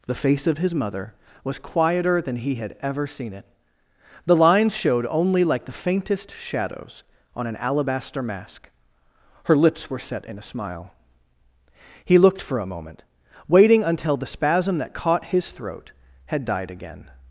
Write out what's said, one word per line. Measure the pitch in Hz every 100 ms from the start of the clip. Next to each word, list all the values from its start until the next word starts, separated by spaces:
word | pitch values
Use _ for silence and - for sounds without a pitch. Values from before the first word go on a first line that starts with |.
| -
The |
face | 165 139 143 170
of | 147
his | 180
mother | 165 107 98 104 _ _ -
was | 131 131
quieter | - 170 160 175 175 175
than | 143 120
he | 127
had | 123 107 -
ever | 139 139 143
seen | - 117
it, | 98 - _ _ _ _ _ _ - -
the |
lines | 170 165 196 220 -
showed | 156 123 117
only | 156 185 185
like | 175 127
the | -
faintest | - 180 190 - 196 - -
shadows | - 123 95 - - - _ _ _
on | - 120
an |
alabaster | 110 123 147 135 131 - 143
mask; | 120 95 - - - _ _ _ _ _ _ _
her | - 147
lips | 160 156 -
were | 127
set | - 110
in | - 101
a |
smile. | - 123 101 87 87 _ _ _ _ _ _ _ _ _ - -
He | - 180
looked | 185 190
for | - 127
a | 95
moment, | 87 78 - _ _ _ - -
waiting | 175 214 226
until | 170 165 165 135
the | 123
spasm | - 147 175 180 170
that | 123
caught | - 165 165
his | - 180 -
throat | - 107 82 - _ _ - -
had | 151
died | 113 95 92
again. | 90 87 80 87 - -